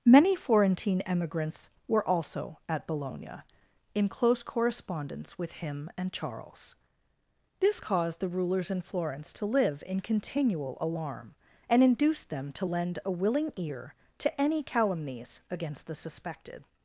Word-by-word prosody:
Many 285 +11 +11
Florentine 200 - +4
emigrants 165 -4 -2 0.2
were 215 -1 +3
also 165 -3 -1
at 160 -2 -3
Bologna, 145 -5 -6 0.5
in 205 -1 +2
close 240 +1 +3
correspondence 200 - -3
with 175 -1 -7
him 150 0 -6
and 185 0 -3
Charles. - - -7 0.8
This 405 +2 +4
caused 170 -4 0
the 190 - 0
rulers 185 0 0
in 185 -1 -1
Florence 165 -5 -4
to 210 - -5
live 210 - +2
in 190 0 -2
continual 210 - 0
alarm, 160 -3 -4 0.3
and 240 +2 +8
induced 295 +5 +4
them 140 -2 -6
to 190 - -3
lend 175 -1 -1
a - - 0
willing 225 - +1
ear 145 -6 -7 0.2
to 290 - -1
any 300 +2 +2
calumnies 160 - -1
against 165 -5 -5
the 160 - -6
suspected. 160 0 -7
185 Hz, 140 wpm, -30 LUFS, 160-230 Hz, 0.8 s, Many